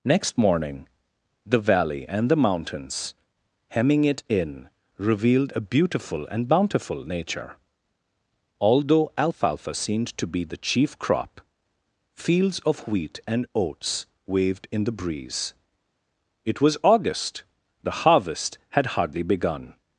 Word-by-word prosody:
Next - - +2
morning 75 -5 +1 0.6
the 125 - +3
valley 75 -10 +1
and 105 - -1
the 160 - +6
mountains 80 - -1 0.5
hemming 145 +6 +3
it 145 -1 +1
in 70 -8 -2 0.3
revealed 115 +6 +2
a 110 - -1
beautiful 115 - -1
and 120 +3 -3
bountiful 190 +7 +1
nature. 85 -2 -6 1.0
Although 145 +8 +4
alfalfa 160 +2 -1
seemed 110 +3 -2
to - - -2
be 90 +1 -3
the 80 - -10
chief - - +1
crop, - - -2 0.7
fields 180 +1 +1
of 150 -1 -1
wheat 95 -9 -4
and 115 +2 -1
oats - - -2 0.2
waved 95 0 -1
in 105 -1 -1
the 115 0 -3
breeze. 75 -9 -5 0.9
It 110 +3 -3
was 150 +1 +5
August; 225 +4 +3 0.4
the - - -4
harvest - - +4
had - - +1
hardly 85 - -1
begun. 85 -8 -2
110 Hz, 125 wpm, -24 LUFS, 85-145 Hz, 1.0 s, the